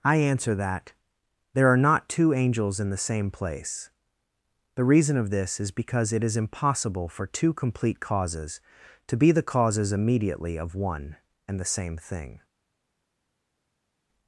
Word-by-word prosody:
I 145 Hz, +2 st, +5 dB
answer 135 Hz, -7 st, +2 dB
that, 95 Hz, -2 st, -5 dB, 0.6 s
There 130 Hz, 0 st, +6 dB
are 125 Hz, 0 st, +7 dB
not 145 Hz, +4 st, +4 dB
two 165 Hz, -2 st, +4 dB
angels 115 Hz, -7 st, 0 dB
in 100 Hz, -2 st, -2 dB
the 95 Hz, +3 st, -2 dB
same 105 Hz, -3 st, -2 dB
place. 95 Hz, -, -7 dB, 0.8 s
The 125 Hz, -, -1 dB
reason 150 Hz, +3 st, +6 dB
of 115 Hz, -6 st, 0 dB
this 95 Hz, -2 st, -2 dB
is 100 Hz, 0 st, -3 dB
because 115 Hz, +2 st, -2 dB
it 115 Hz, 0 st, 0 dB
is 115 Hz, -1 st, 0 dB
impossible 110 Hz, -5 st, -1 dB
for 95 Hz, +4 st, -8 dB
two 165 Hz, -, 0 dB
complete 115 Hz, -, -3 dB
causes 85 Hz, -6 st, -4 dB, 0.5 s
to 125 Hz, -, -2 dB
be 155 Hz, +7 st, +8 dB
the 165 Hz, -1 st, +2 dB
causes 110 Hz, -4 st, +1 dB
immediately 100 Hz, -6 st, -1 dB
of 80 Hz, +2 st, -8 dB
one 80 Hz, -7 st, -6 dB, 0.3 s
and 100 Hz, 0 st, -6 dB
the 90 Hz, -, -7 dB
same 85 Hz, -6 st, -2 dB
thing. 80 Hz, -6 st, -12 dB
105 Hz, 150 wpm, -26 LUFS, 95-125 Hz, 0.8 s, be